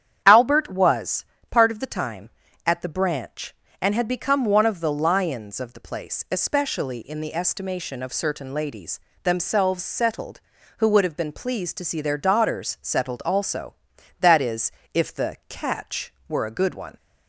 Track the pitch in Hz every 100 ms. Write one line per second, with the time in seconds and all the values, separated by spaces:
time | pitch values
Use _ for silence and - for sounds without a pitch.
0 | _ _ - 220 240 294 302 185 180 120
1 | 92 - - _ _ 240 226 214 262 202
2 | 127 104 104 _ _ _ - 170 165 170
3 | 190 143 107 - - _ _ _ 202 208
4 | 226 254 - 277 226 208 220 180 160 147
5 | 160 190 180 123 104 - 120 - - 113
6 | 87 - - 185 - 285 277 - 135 123
7 | - 151 156 165 180 - 190 185 - 123
8 | 131 - 156 147 131 143 151 113 82 -
9 | _ _ 180 180 - 214 190 185 - -
10 | 233 - 78 220 _ _ - _ 220 208
11 | 180 151 156 151 247 240 175 - 180 160
12 | 147 147 190 214 208 107 104 - - 139
13 | 127 120 - 196 196 107 64 _ _ _
14 | - _ 180 160 127 113 - - _ 165
15 | 165 - 117 78 _ - 285 - - -
16 | - _ - 151 110 113 185 90 85 -
17 | _ _